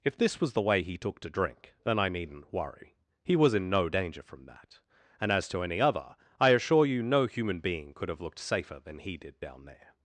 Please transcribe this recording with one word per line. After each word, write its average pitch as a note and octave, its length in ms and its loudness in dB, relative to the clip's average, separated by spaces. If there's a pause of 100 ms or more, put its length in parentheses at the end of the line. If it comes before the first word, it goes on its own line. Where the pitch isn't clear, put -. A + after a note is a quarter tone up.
If - 140 -2
this A3+ 240 0
was C#3 120 -2
the A2 80 2
way G2+ 200 4
he F2 160 -6
took - 220 -6
to F2 100 -12
drink, F2 540 -2
then A2+ 140 2
I G2 100 2
needn't D#2 460 -8
worry. - 420 -8 (280)
He F3+ 120 2
was D3 180 6
in F#2+ 140 0
no F#2 220 2
danger E2 340 -4
from C2 240 -20
that, - 340 -20 (400)
and G#2 120 0
as F#2+ 180 0
to F2+ 120 -2
any F2 200 -2
other, F2+ 340 -2 (240)
I C3+ 100 6
assure D3+ 360 4
you B2+ 160 -2
no C3 240 2
human G#2 340 -2
being D#2 340 -4
could F#2 140 -8
have D#2+ 120 -8
looked E2+ 180 -10
safer F2+ 460 -6
than D2+ 160 -14
he F2 180 -10
did C#2+ 240 -16
down C2+ 240 -14
there. - 300 -20 (100)